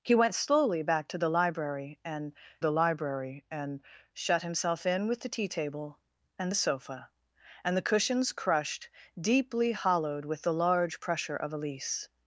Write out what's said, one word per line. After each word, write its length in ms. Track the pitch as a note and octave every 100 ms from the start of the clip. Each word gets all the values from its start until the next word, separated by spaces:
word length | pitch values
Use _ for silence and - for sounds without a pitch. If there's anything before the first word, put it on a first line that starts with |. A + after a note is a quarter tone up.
He 120 | -
went 180 | A#3 A3+
slowly 480 | F3+ - D4 C4+ E3
back 260 | D#3 D#3+ C#3+
to 100 | E3+
the 100 | E3
library 680 | E3 F3 E3 D3 C#3 C#3 D3+
and 300 | E3+ D3+ D3+ - - _
the 100 | D#3+
library 720 | D3+ E3 D#3 D3 C3+ C3 C#3 _
and 320 | D#3 C#3+ C#3 - - _
shut 300 | - - E3+
himself 420 | E3+ E3+ F3 E3 F#3
in 220 | F#3 G#3+
with 140 | A#3+
the 60 | A#3+
tea 200 | - G3
table, 500 | - D3 D3 D3+ D3+ _ _ _ -
and 140 | F#3
the 40 |
sofa, 560 | G3 E3+ C3+ - C3 - _ _ _ - -
and 140 | F3+ F#3
the 40 |
cushions 520 | - G#3+ - B3+ B3+
crushed, 560 | - - D#3 D3+ - - - - -
deeply 520 | F3 C4 C4 A#3 A#3
hollowed 540 | G#3+ F#3+ F3 D3+ D3 D3
with 160 | D3+
the 100 | F3
large 480 | D#3+ F3 F3+ F3 -
pressure 380 | - E3 - D3
of 160 | D3
Elise. 560 | D3+ D3 C3+ - - - _